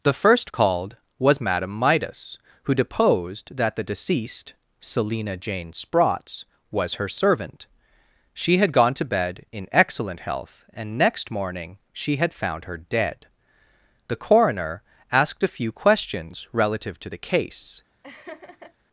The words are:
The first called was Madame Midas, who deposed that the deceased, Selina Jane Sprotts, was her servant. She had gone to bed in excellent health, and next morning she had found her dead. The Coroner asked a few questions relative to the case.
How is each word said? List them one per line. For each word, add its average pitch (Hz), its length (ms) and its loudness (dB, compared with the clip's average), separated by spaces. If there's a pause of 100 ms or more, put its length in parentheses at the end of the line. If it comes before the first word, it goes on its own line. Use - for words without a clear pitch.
The 139 100 4
first 226 380 4
called 95 480 0 (240)
was 135 220 4
Madame 95 360 -2
Midas, - 600 -2 (240)
who 139 120 0
deposed 120 800 0
that 113 180 0
the 110 80 -4
deceased, 110 720 -2 (260)
Selina 107 580 -2
Jane 92 360 -6
Sprotts, - 720 0 (260)
was 95 240 0
her 98 140 -4
servant. 120 580 0 (680)
She 180 260 2
had 190 120 2
gone 127 240 4
to 151 100 -2
bed 92 460 -2
in 98 220 -10
excellent 104 480 2
health, - 420 -8 (100)
and 107 240 -8
next 180 320 2
morning 90 480 -6 (160)
she - 240 -2
had 165 160 0
found 80 320 -6
her 87 120 -8
dead. 87 500 -4 (800)
The 117 100 -4
Coroner 104 680 2 (280)
asked 135 320 2
a 185 120 -2
few 110 180 -2
questions 92 800 0
relative 107 480 0
to - 80 -10
the - 80 -10
case. - 600 -4 (1160)